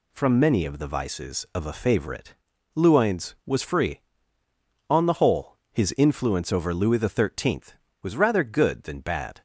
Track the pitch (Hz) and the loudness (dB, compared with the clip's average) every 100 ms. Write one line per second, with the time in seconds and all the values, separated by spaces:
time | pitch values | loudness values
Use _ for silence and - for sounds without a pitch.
0 | _ - 139 123 156 110 76 71 73 69 | _ -2 2 4 4 2 0 -6 -6 -6
1 | 67 - 67 65 - - 76 - 123 104 | -6 -10 -10 -10 -8 -8 -8 -4 0 0
2 | 71 60 - _ _ _ _ 156 165 147 | -2 -12 -14 _ _ _ _ 2 4 6
3 | 110 90 - - - 135 - 170 101 69 | 4 -2 -8 -16 -6 -6 -2 -2 -2 -6
4 | _ _ _ _ _ _ _ _ _ 156 | _ _ _ _ _ _ _ _ _ 2
5 | 170 160 143 82 - _ _ - 95 - | 2 4 2 2 -4 _ _ -2 -2 2
6 | 151 - 123 90 87 92 82 85 107 117 | 2 2 -2 -2 -2 -4 -2 -2 0 0
7 | 107 - 104 - 131 71 - _ _ _ | 0 0 -2 0 -4 -4 -10 _ _ _
8 | 95 113 214 214 123 123 113 60 - 69 | -10 -2 0 0 -2 0 0 0 -10 -10
9 | 76 82 60 - | -6 -6 -8 -12